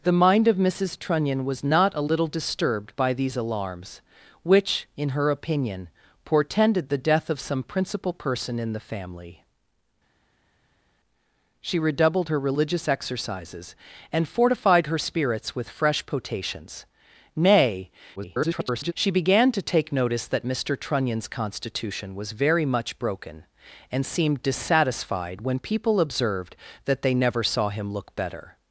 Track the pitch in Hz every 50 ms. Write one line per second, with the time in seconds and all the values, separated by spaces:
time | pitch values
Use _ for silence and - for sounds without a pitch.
0 | _ 180 175 175 175 185 196 220 226 226 202 180 190 185 - - 196 180 - -
1 | - - 175 156 151 139 135 135 131 135 135 - - 139 151 170 185 196 - 151
2 | 147 147 160 160 165 156 - 165 - - - - 175 135 113 104 104 - _ -
3 | 131 131 127 123 135 131 123 127 113 117 113 104 98 95 90 87 92 - - -
4 | _ _ _ - - - _ _ _ 165 190 202 196 - - - - _ _ -
5 | 147 143 131 147 143 147 147 143 - - 160 147 131 110 95 92 92 85 _ _
6 | _ _ _ _ _ - 156 151 151 _ - 208 220 226 214 185 143 - 147 139
7 | 135 156 151 160 - - 156 135 - - 143 131 127 - - 185 190 - - 190
8 | - 185 170 _ - 139 127 120 - - 120 117 117 113 110 107 - - 117 101
9 | 92 90 87 87 87 87 87 _ _ _ _ _ _ _ _ _ _ _ _ _
10 | _ _ _ _ _ _ _ _ _ _ _ _ _ _ _ _ _ _ _ _
11 | _ _ _ _ _ _ _ _ _ _ _ _ - - - 165 156 156 143 131
12 | 160 160 160 185 175 160 156 143 135 139 135 143 156 151 175 165 - 151 139 -
13 | - - 131 117 - - 98 92 85 - - 85 90 - - _ - - - -
14 | - - - 165 165 - - - 240 247 247 - - 202 180 175 160 147 160 151
15 | - - _ 165 147 123 113 110 - - - 131 117 - - - 156 151 147 -
16 | - - - 131 - - 120 98 92 - - 80 78 - - - - _ _ _
17 | _ _ _ - _ _ _ 156 165 185 208 185 139 117 98 92 95 _ _ -
18 | - - - 98 101 92 - 123 147 160 170 - - - 120 - - 170 165 -
19 | - 202 160 180 160 185 190 214 247 262 226 202 - - - 165 147 - 143 135
20 | 127 120 120 117 - - - 117 - 123 131 - - - 143 - - - 156 139
21 | 135 123 113 113 - - - - 113 104 - - - 113 _ - - 104 - -
22 | - 98 95 98 104 101 110 107 139 151 165 170 156 139 127 117 110 - - _
23 | 123 110 98 - - 92 76 78 - _ _ _ - - - - - _ - 135
24 | 135 - - - 160 151 147 131 - 139 131 - - - 170 160 151 131 120 -
25 | - - 101 92 87 87 92 98 110 131 127 131 - - 208 220 - 226 214 202
26 | 165 147 - - 127 110 98 92 90 - - _ - - - - _ - 135 -
27 | - 135 127 123 127 123 - 117 107 - - 123 107 101 98 110 104 101 101 101
28 | - - _ - 95 87 85 80 78 85 - _ _ _